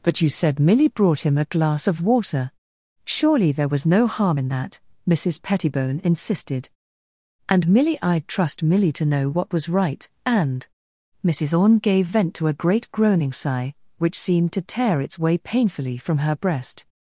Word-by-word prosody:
But 170 Hz, -, +1 dB
you 160 Hz, -3 st, +3 dB
said 150 Hz, 0 st, +1 dB
Milly 215 Hz, -, +5 dB
brought 180 Hz, -, +1 dB
him 145 Hz, -1 st, +2 dB
a 150 Hz, -, 0 dB
glass 155 Hz, -2 st, 0 dB
of 170 Hz, -5 st, 0 dB
water. 185 Hz, -, 0 dB, 0.6 s
Surely 295 Hz, -, +3 dB
there 145 Hz, +1 st, -1 dB
was 145 Hz, +1 st, -2 dB
no 195 Hz, +9 st, +4 dB
harm 195 Hz, -9 st, 0 dB
in 135 Hz, -1 st, -3 dB
that," 130 Hz, -1 st, -6 dB, 0.3 s
Missus 170 Hz, -1 st, +1 dB
Pettibone 145 Hz, -8 st, -2 dB
insisted.'' 170 Hz, -, -1 dB, 0.8 s
And 185 Hz, -4 st, +3 dB
Milly, 280 Hz, -, +3 dB
I'd 170 Hz, -4 st, -1 dB
trust 170 Hz, -4 st, -2 dB
Milly 175 Hz, +1 st, +2 dB
to 155 Hz, +2 st, -3 dB
know 140 Hz, -2 st, 0 dB
what 175 Hz, +6 st, -3 dB
was 170 Hz, -2 st, -1 dB
right 180 Hz, -5 st, -1 dB, 0.2 s
and" 155 Hz, -, -1 dB, 0.6 s
Missus 155 Hz, -3 st, 0 dB
Orne 210 Hz, +6 st, +5 dB
gave 190 Hz, -3 st, +2 dB
vent 180 Hz, -1 st, -1 dB
to 160 Hz, -, -3 dB
a 150 Hz, -2 st, -2 dB
great 205 Hz, +8 st, 0 dB
groaning 195 Hz, -11 st, +1 dB
sigh, 130 Hz, 0 st, -3 dB, 0.2 s
which 170 Hz, +1 st, 0 dB
seemed 170 Hz, -2 st, +1 dB
to 190 Hz, -4 st, -4 dB
tear 220 Hz, -, 0 dB
its 165 Hz, +6 st, -5 dB
way 165 Hz, +2 st, +1 dB
painfully 170 Hz, -, -2 dB
from 150 Hz, +4 st, -3 dB
her 150 Hz, +1 st, -1 dB
breast. 145 Hz, -8 st, -4 dB
170 Hz, 175 wpm, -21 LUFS, 145-195 Hz, 0.8 s, Milly